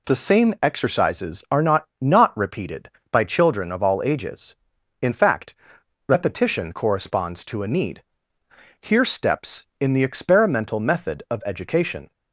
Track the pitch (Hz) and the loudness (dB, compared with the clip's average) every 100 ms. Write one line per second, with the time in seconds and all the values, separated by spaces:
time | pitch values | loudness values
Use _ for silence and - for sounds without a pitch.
0 | - 131 - 202 233 - 143 - 117 - | 0 -2 4 4 4 2 -2 0 -2 2
1 | 87 90 87 92 - 139 160 156 - _ | 0 0 -8 -8 -2 0 2 2 -2 _
2 | 131 196 233 - 98 - 87 80 - _ | 2 4 4 2 -4 -4 -8 -10 -12 _
3 | _ 117 110 - 170 107 87 90 98 98 | _ 0 2 2 2 2 -6 0 0 0
4 | 131 147 92 - - - _ _ _ _ | -2 -2 -6 -12 -16 -18 _ _ _ _
5 | 127 117 196 95 - _ _ - _ _ | -4 2 2 2 -8 _ _ -20 _ _
6 | - 131 151 - 247 - 85 - 110 98 | 0 2 2 0 -2 -2 -6 -2 -2 -2
7 | - 101 87 87 - 107 101 165 110 - | -2 -4 -4 -10 -10 -8 -4 -4 -4 -8
8 | _ _ _ _ _ - - _ - 220 | _ _ _ _ _ -20 -20 _ 0 2
9 | 254 - 104 78 - - _ _ 135 131 | 2 0 0 -2 -4 -10 _ _ 0 2
10 | 131 - - 190 220 120 107 107 113 175 | 0 -2 2 4 4 0 -2 -2 -2 -2
11 | - 73 - 117 101 98 92 165 170 78 | -4 -8 -6 -6 -4 -8 -2 -2 -2 -6
12 | 71 _ _ | -14 _ _